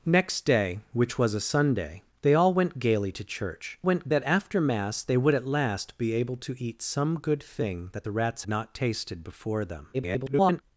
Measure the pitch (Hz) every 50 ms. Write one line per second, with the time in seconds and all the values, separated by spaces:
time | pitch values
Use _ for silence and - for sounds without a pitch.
0 | _ 160 170 185 190 - - - - 151 131 110 101 90 90 104 - _ - 117
1 | 120 120 - - 123 110 104 107 - - - 147 147 147 127 101 82 73 80 95
2 | _ _ _ _ - 143 147 156 180 190 180 185 185 170 - 127 117 117 110 104
3 | 101 98 90 - 101 - - - 107 90 80 - - - - _ - 185 180 180
4 | - 131 151 143 - 139 165 196 - - - 196 156 139 120 104 101 101 107 -
5 | - - 131 123 127 151 143 127 127 131 139 147 139 117 101 95 - - - -
6 | 120 110 113 117 120 123 127 127 - - 127 127 123 117 113 _ - - - 143
7 | 143 156 165 160 - 156 151 143 - - - - 123 101 90 87 87 92 - 107
8 | - 110 101 113 113 117 113 - - 98 107 107 113 - _ - 135 120 107 -
9 | - - - 87 82 90 - - - 113 107 107 104 87 85 76 73 - - 131
10 | 82 87 95 123 135 135 135 143 190 185 175 147 _ _ _